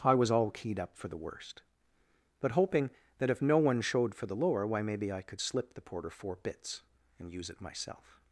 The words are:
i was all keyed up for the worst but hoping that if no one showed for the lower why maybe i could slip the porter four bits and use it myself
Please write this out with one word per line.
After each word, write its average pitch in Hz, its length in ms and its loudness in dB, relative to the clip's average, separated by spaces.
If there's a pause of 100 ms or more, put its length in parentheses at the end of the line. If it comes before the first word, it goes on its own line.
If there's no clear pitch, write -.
i 131 120 6
was 120 160 4
all 113 200 4
keyed 107 280 -6
up 90 180 -8
for - 100 -10
the 82 100 -8
worst - 440 -12 (760)
but 139 120 0
hoping 165 380 2 (300)
that 131 100 2
if 131 120 0
no 147 160 6
one 135 240 4
showed 120 340 2
for - 100 -6
the 95 100 -6
lower 117 320 0
why 110 160 0
maybe 104 300 -2
i 95 100 -6
could - 200 -14
slip - 340 -4
the - 80 -14
porter 87 280 -8
four 92 260 -8
bits - 460 -10 (360)
and 87 140 -12
use 87 180 -10
it - 100 -14
myself - 640 -12 (100)